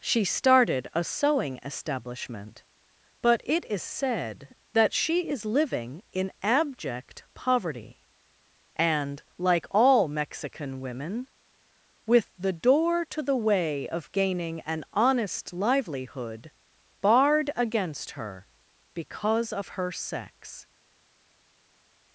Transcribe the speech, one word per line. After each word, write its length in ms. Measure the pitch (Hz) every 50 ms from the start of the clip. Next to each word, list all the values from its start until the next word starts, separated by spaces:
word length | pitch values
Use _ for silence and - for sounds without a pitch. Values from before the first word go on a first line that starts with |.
| -
She 220 | - - 233 202
started 640 | - - - - 262 262 262 240 185 147 127 127 - -
a 80 | 165 170
sewing 560 | - - - - 294 302 262 175 139 131 - -
establishment, 1000 | - - - - 160 139 127 120 127 120 - - - 120 104 101 107 110 - _ _ _ _ _ _ _ _ _ _ _ _
but 180 | - 240 240 - -
it 220 | - 302 339 -
is 180 | - 214 180 -
said 720 | - - - 277 262 240 180 127 110 104 - - - - _ _ _ _
that 200 | 226 220 - -
she 360 | - - - 330 349 - -
is 160 | 294 226 -
living 560 | 214 214 277 311 262 160 123 117 117 135 175 _ _
in 200 | - 185 190 190 - _
abject 840 | - 208 240 285 330 294 254 - - 139 120 127 - _ - - - _ _
poverty, 720 | - - 262 254 240 190 170 135 120 107 110 - _ _ _ _ _ _ _ _ _ _ _ _ _ _ _ _
and, 460 | - 165 165 156 151 143 143 143 139 _ _ _
like 300 | - 180 185 175 170 - -
all 380 | - 208 240 269 269 240 180
Mexican 720 | 147 147 156 147 _ - - - 139 - - 151 135 135 131
women, 500 | 131 127 120 127 139 170 202 240 262 _ _ _ _ _ _ _ _ _ _ _ _ _ _ _ _
with 260 | - 240 233 - _ _ -
the 160 | 175 190 180
door 500 | 160 - 247 269 311 330 339 339 349 339 _
to 120 | - 320
the 140 | 269 269 269
way 540 | 247 214 214 208 190 170 156 147 143 135 -
of 200 | - 170 - -
gaining 500 | - 196 196 190 185 180 170 165 165 165
an 240 | - 156 160 160 - _ -
honest 580 | 202 226 262 262 247 214 190 - - - -
livelihood 960 | 175 175 196 226 262 277 226 180 143 131 131 123 - 135 120 113 113 113 123 151 _ _ _ _ _ _ _ _ _ _
barred 480 | - 202 226 254 277 294 302 302 294 - -
against 580 | - 240 220 220 220 190 165 147 - - -
her 360 | - 147 117 104 95 92 - _ _ _ _ _ _ _ _ _ _
because 580 | 170 160 _ - - - 214 220 226 233 220
of 240 | 214 196 196 - -
her 160 | - 180 180
sex. 720 | 175 - - - 170 127 104 - _ _ - - - - - _ _ _ _ _ _ _ _ _ _ _ _ _ _ _ _ _ _ _ _ _ _ _ _ _ _ _ _ _